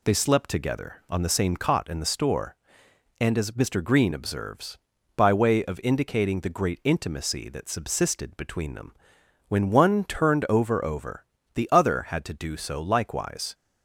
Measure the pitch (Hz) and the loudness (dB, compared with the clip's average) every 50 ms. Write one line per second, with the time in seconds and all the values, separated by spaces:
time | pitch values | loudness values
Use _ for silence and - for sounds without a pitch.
0 | _ - 104 - - - 139 139 - - - 82 67 69 58 - 50 50 - - | _ 2 0 2 4 4 2 2 2 -2 -6 -4 -2 -4 -6 -6 -10 -16 -16 -20
1 | _ _ 87 90 87 85 - - 101 92 87 - - - 143 104 - - 82 80 | _ _ -2 -2 0 0 2 2 2 0 0 0 0 2 2 2 0 -4 -6 -4
2 | 78 - - - 151 139 101 64 52 - - _ _ _ _ _ _ _ _ _ | -4 -4 -2 -2 0 0 0 -2 -4 -8 -14 _ _ _ _ _ _ _ _ _
3 | _ _ _ _ 117 113 113 113 104 101 117 120 123 - - 98 82 90 127 143 | _ _ _ _ 0 2 2 0 -2 -2 0 -2 -2 0 0 -4 0 4 4 4
4 | 123 90 78 67 62 - 76 65 53 52 53 - - - - _ _ _ _ _ | 4 4 0 -4 -8 -8 -8 -8 -10 -10 -12 -14 -16 -16 -16 _ _ _ _ _
5 | _ _ _ - 107 101 101 98 117 117 113 110 - - 92 - - 123 135 135 | _ _ _ 4 6 6 6 6 4 4 4 2 2 -2 -8 -4 0 0 0 0
6 | 143 - - 117 104 95 95 92 80 92 85 - 98 90 85 _ _ 139 160 175 | 0 -2 0 0 0 2 0 -2 -4 -6 -4 -2 -2 -2 -2 _ _ 0 0 0
7 | - 90 78 67 - - - 65 55 - - - - - - - 73 - - - | 0 -6 -6 -4 -4 -6 -6 -6 -10 -10 -12 -12 -12 -10 -10 -10 -6 -6 -2 0
8 | 175 170 - - - 67 - - 76 - - 90 80 73 60 52 - - _ _ | 0 0 -2 -6 -8 -12 -10 -12 -12 -8 -6 -6 -6 -6 -8 -12 -14 -18 _ _
9 | _ _ _ _ _ _ _ _ _ _ 104 101 101 98 104 135 165 190 208 208 | _ _ _ _ _ _ _ _ _ _ 2 2 2 4 6 6 6 6 4 0
10 | 196 - - - 160 156 151 151 - - 107 - 233 113 113 - - 78 76 73 | -2 -4 -2 0 2 2 2 2 2 2 2 2 2 2 -2 -2 -2 -4 -4 -6
11 | - - - - _ _ _ _ _ _ _ - 117 - - 175 170 113 73 62 | -8 -10 -12 -12 _ _ _ _ _ _ _ -6 0 6 6 6 6 6 0 0
12 | - - 87 82 76 - 80 - - 80 78 - - - 71 73 80 90 110 120 | -4 -4 -6 -6 -6 -6 -10 -6 -6 -6 -6 -6 -8 -6 -6 -6 -2 0 0 0
13 | 113 - - 65 50 - - - - - - _ _ _ _ _ | 0 -2 -6 -8 -8 -8 -10 -10 -10 -12 -12 _ _ _ _ _